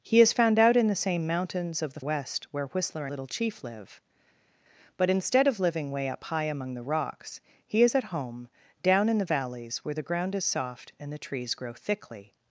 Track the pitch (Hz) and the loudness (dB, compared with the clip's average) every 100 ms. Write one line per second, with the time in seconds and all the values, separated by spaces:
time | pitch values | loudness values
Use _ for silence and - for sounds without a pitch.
0 | - 226 226 - 233 220 226 240 220 202 | 4 6 8 6 4 6 6 6 2 0
1 | 196 175 160 170 185 180 175 160 147 135 | 0 -2 0 -2 -2 -4 -4 -4 -6 -6
2 | 131 151 131 - - 143 139 185 180 160 | -4 -4 -4 -10 -6 -6 -4 -4 -4 -6
3 | 139 139 131 - 233 - 123 113 95 - | -6 -6 -8 -4 -4 -4 -10 -10 -14 -20
4 | _ _ _ _ _ _ _ _ - - | _ _ _ _ _ _ _ _ -20 0
5 | 185 190 - 254 277 208 180 160 143 139 | 2 2 2 4 4 2 0 0 -4 -2
6 | 135 131 - 160 156 143 131 123 120 156 | -4 -4 -4 -2 -2 -4 -6 -8 -2 -2
7 | 131 - - - _ _ _ 214 240 269 | -2 -8 -16 -16 _ _ _ 4 4 4
8 | 208 170 127 120 123 _ _ _ 185 190 | -2 -6 -6 -8 -14 _ _ _ 2 4
9 | 214 220 190 147 127 123 117 - 147 147 | 4 0 2 0 -2 -8 -10 -8 -4 -4
10 | 139 175 185 196 - 156 127 123 - _ | -2 -2 -2 -2 -2 -2 -4 -8 -18 _
11 | 147 147 - 135 123 - 123 117 - 107 | -10 -8 -6 -6 -6 -6 -8 -8 -4 -4
12 | - 107 101 _ _ | -6 -16 -16 _ _